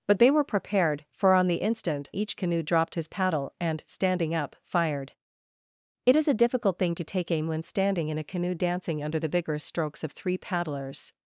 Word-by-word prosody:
But 205 Hz, -1 st, +4 dB
they 245 Hz, +3 st, +9 dB
were 300 Hz, 0 st, +4 dB
prepared, 185 Hz, -, 0 dB
for 190 Hz, -1 st, +4 dB
on 185 Hz, -1 st, +5 dB
the 175 Hz, -1 st, +2 dB
instant 170 Hz, -11 st, -1 dB
each 210 Hz, +2 st, -2 dB
canoe 170 Hz, -3 st, -1 dB
dropped 165 Hz, +1 st, +1 dB
his 165 Hz, -2 st, -3 dB
paddle 165 Hz, -8 st, -1 dB
and, 160 Hz, -3 st, -2 dB
standing 180 Hz, -4 st, 0 dB
up, 150 Hz, -4 st, -3 dB
fired. 150 Hz, -6 st, -1 dB, 0.9 s
It 255 Hz, +4 st, +8 dB
is 310 Hz, -, +3 dB
a 285 Hz, -, +4 dB
difficult 235 Hz, -5 st, +2 dB
thing 175 Hz, -2 st, +1 dB
to 170 Hz, -, -4 dB
take 180 Hz, 0 st, -2 dB
aim 160 Hz, -1 st, +1 dB
when 160 Hz, 0 st, -2 dB
standing 190 Hz, -4 st, 0 dB
in 155 Hz, 0 st, -2 dB
a -, -, -3 dB
canoe 180 Hz, +3 st, -3 dB
dancing 175 Hz, -3 st, -1 dB
under 155 Hz, +1 st, -1 dB
the 160 Hz, -, -2 dB
vigorous 155 Hz, -3 st, -1 dB
strokes 155 Hz, -2 st, -3 dB
of 155 Hz, -, -5 dB
three 180 Hz, 0 st, -2 dB
paddlers. 150 Hz, -8 st, -4 dB
170 Hz, 200 wpm, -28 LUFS, 155-190 Hz, 0.9 s, they